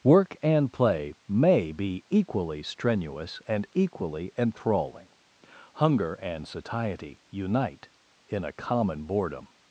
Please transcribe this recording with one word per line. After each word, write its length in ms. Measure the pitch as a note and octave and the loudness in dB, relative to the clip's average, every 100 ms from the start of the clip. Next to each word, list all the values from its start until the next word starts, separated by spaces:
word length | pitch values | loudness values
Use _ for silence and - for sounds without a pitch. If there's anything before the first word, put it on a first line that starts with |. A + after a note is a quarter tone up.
Work 320 | B2 F3+ F#3 - | 8 8 6 -2
and 320 | D#3 D#3 C#3 | 2 2 2
play 400 | - A#2+ E2 D2 - - | 2 2 2 -4 -10 -2
may 440 | G#2 E3 D#3 D#2+ | 4 6 4 2
be 340 | D#2 G2 F#2 _ | -4 -4 -4 _
equally 540 | G#3 F#3+ G#2 E2 D2+ | 0 2 -2 -4 -6
strenuous 760 | - - A#2+ G#2+ D#2+ C#2+ D#2+ - | -10 -4 0 0 -2 -8 -10 -12
and 220 | - G#2+ G2+ | -4 -4 -2
equally 580 | F#2 F#2 - E2+ D#2 F2+ | -2 -2 -2 -6 -6 -8
enthralling. 760 | - A#2+ - A#2 G2 C#2 - - _ _ _ - - - | -2 -2 0 0 0 0 -8 -20 _ _ _ -20 -20 -20
Hunger 420 | - D#3 C3 E2 | 0 2 2 0
and 320 | F2+ F#2 D#2+ - | -4 -8 -8 -10
satiety 760 | G#2+ - A#2 A#2 - D2+ - _ | -12 -8 -4 -4 -6 -10 -16 _
unite 600 | G2 F#2+ A#2 A2+ C#2 - _ _ _ _ | -8 -2 0 -2 -6 -20 _ _ _ _
in 160 | G#2 | -6
a 80 | D#2+ | -6
common 520 | - - A#2+ G#2 D#2 | -8 -4 0 0 -2
boredom. 460 | D#2 G2+ F2+ C2 - _ _ | -4 -2 -2 -6 -14 _ _